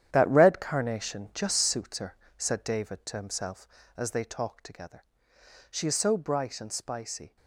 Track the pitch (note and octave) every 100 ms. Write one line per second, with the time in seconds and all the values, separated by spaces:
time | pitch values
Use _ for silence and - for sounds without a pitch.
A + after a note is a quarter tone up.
0 | _ C3+ A2+ C#3 F3+ F3+ - D3 A#2 A2
1 | - G2+ G2+ - G3 - - B2 F#2+ -
2 | F#2+ - - _ - A2+ - A2 G#2 F#2+
3 | - G#2+ G2+ - F#2+ F#2+ - - - -
4 | A#2 A#2 A2+ - A#2 - - - F2 -
5 | _ _ _ _ - - - - D#3+ -
6 | G#3 G#3+ D3+ C#3+ B2+ - A2 - - A#2+
7 | A2+ - E2+ _